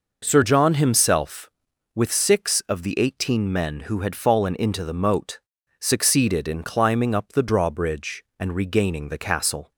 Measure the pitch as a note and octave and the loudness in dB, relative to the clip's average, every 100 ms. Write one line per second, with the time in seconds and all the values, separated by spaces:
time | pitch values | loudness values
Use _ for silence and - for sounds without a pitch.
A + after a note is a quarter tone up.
0 | _ _ - D3 A#2+ C#3+ D#3 D3 C#3+ A2+ | _ _ 2 4 6 4 4 2 2 2
1 | - E2+ C#2+ - - _ _ _ _ A2 | 4 2 0 -12 -20 _ _ _ _ -2
2 | A#2 - - G3+ - - - F#2+ F#2 - | 0 0 2 2 2 -4 -2 -4 -2 0
3 | B2+ _ - A#2 G2 F#2 D#2+ D2 C#2+ G#2+ | 0 _ -2 0 0 0 -2 -6 -6 -4
4 | G2 - B2 A2+ G2 F2+ A2 G2 D#2+ E2+ | -4 0 2 2 2 0 -2 -2 -6 -2
5 | G2+ G2 - - _ _ _ _ - B2 | 0 0 -4 -20 _ _ _ _ -4 0
6 | - C#3 A#2 E2+ D2 D#2+ E2 - A2 A2+ | 2 2 2 0 -2 -8 -4 0 2 2
7 | B2 G#2 - - A#2 G#2+ E2+ D2+ E2 D2+ | 0 -2 0 -2 0 0 0 -2 -4 -4
8 | - - _ _ F#2+ F2 F#2+ G#2+ G2 D#2+ | -8 -12 _ _ -6 -4 0 0 0 -4
9 | D2 D2 F#2 D#2+ - D2 - | -8 -8 -4 -2 -2 -4 -12